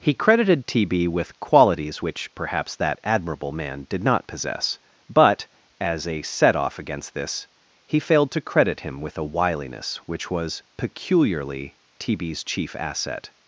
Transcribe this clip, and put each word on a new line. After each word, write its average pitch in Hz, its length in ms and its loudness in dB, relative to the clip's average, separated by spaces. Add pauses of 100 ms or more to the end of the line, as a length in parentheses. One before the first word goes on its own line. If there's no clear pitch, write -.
He 147 120 2
credited 196 500 4
T. 113 180 2
B. 87 240 2
with 85 320 -2
qualities 82 600 4
which - 360 -6
perhaps 82 440 -6
that 80 260 -2
admirable 82 480 -2
man 71 380 -6
did 92 120 -4
not 117 280 0
possess, - 500 -6 (300)
but, 123 400 6 (320)
as 82 260 -2
a 80 160 -4
set 117 320 4
off 71 240 -2
against 73 360 -10
this, - 340 -8 (360)
he 151 140 -2
failed 147 320 4
to 156 100 -2
credit 104 400 2
him 69 200 -8
with 76 180 -6
a 80 60 -2
wiliness 76 720 -2 (100)
which - 240 -8
was 82 320 -4 (140)
peculiarly 73 1000 -2 (220)
T. 113 160 -2
B.'s 82 300 -6
chief - 320 -6
asset. - 540 -8 (160)